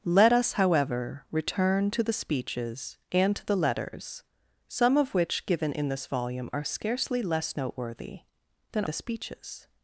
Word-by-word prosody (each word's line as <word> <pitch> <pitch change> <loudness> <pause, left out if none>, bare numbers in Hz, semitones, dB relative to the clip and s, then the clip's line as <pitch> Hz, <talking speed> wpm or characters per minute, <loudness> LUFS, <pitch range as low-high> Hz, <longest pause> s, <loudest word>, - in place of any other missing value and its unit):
Let 200 +7 +7
us, 245 0 +4
however, 140 -8 +1
return 190 +5 +1
to 230 - +1
the 225 0 0
speeches 125 - -4
and 190 +3 +4
to - - -9
the 205 -2 +2
letters, - - -2 0.4
some 245 +3 +3
of 290 -6 +2
which, 175 -3 +1
given 155 -5 0
in 145 -2 -2
this 135 0 -3
volume, 125 -1 -4
are 145 +1 -2
scarcely 245 - -1
less 160 -5 -2
noteworthy 125 -3 -6 0.5
than 210 -2 -1
the 155 - -2
speeches. 230 +8 -7
175 Hz, 155 wpm, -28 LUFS, 135-215 Hz, 0.5 s, Let